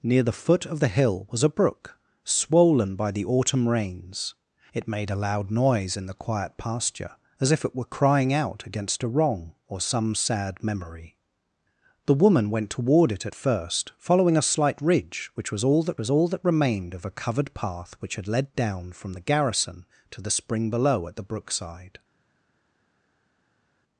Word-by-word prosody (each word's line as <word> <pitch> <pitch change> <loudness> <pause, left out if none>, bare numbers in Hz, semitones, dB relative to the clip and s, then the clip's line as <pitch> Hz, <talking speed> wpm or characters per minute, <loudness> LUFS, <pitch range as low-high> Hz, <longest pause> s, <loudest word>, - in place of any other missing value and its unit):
Near 125 +2 +4
the 120 -1 -2
foot 170 +2 +3
of 165 -3 -6
the 150 - +4
hill 110 -7 +1
was 120 +4 -1
a 155 - +7
brook, 150 - -1 0.3
swollen 150 - +4
by 105 +1 -2
the 100 0 -4
autumn 125 0 +2
rains; 95 -5 -3 0.4
it - - -6
made 105 -2 -4
a 100 +1 -3
loud 100 0 -3
noise 115 -6 +2
in 95 -2 -8
the 95 - -11
quiet 105 -2 -5
pasture, 115 0 -4 0.2
as 130 - +3
if 160 -4 +2
it - - -4
were 125 -2 -7
crying 140 -1 +4
out 145 -8 -2
against 100 +2 -4
a - - 0
wrong 115 - 0
or 95 - -9
some 110 +3 0
sad 100 -3 -1
memory. 85 -6 -7 0.9
The 140 - +5
woman 165 - +6
went 110 -1 -3
toward 135 +5 +4
it 95 -4 -6
at - - -8
first, - - -1
following 175 -2 +4
a 155 - +4
slight 145 -2 +1
ridge 165 +1 0
which - - -6
was 105 +3 -2
all 150 +5 +4
that 175 -8 -4
was 115 +3 -3
all 155 +5 +4
that 190 +1 -6
remained 125 - +1
of 90 -2 -12
a 100 - -9
covered 140 +4 -3
path 90 -5 -8
which - - -7
had - - -9
led 130 +5 -1
down 95 -8 -3
from 95 +2 -12
the 90 - -12
garrison 110 - 0 0.3
to - - -14
the - - -8
spring 110 -1 0
below 120 -6 +1
at 85 - -14
the - - -10
brookside. 90 -3 -7
115 Hz, 185 wpm, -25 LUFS, 100-140 Hz, 0.9 s, a